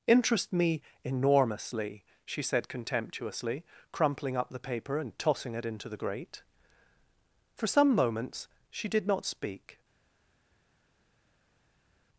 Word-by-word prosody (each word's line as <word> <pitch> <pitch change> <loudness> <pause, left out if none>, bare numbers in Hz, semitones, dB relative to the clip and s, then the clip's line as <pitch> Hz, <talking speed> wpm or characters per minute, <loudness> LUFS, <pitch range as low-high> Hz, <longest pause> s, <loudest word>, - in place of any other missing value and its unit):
"'Interest 235 -3 +6
me 170 -4 +2 0.2
enormously,'" 125 -6 +2 0.2
she - - -4
said - - +1
contemptuously, 120 +7 -4 0.3
crumpling 140 -4 +1
up 125 - 0
the 130 - -8
paper 125 +3 -3
and 145 -7 -5
tossing 140 -5 +1
it 115 +1 -5
into 110 -2 -6
the - - -8
grate. - - -6 1.1
For 220 - -2
some 285 +4 +7
moments 120 - 0 0.2
she - - -4
did 215 -2 +1
not 200 -2 +1
speak. 95 - -6
135 Hz, 115 wpm, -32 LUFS, 115-175 Hz, 1.1 s, some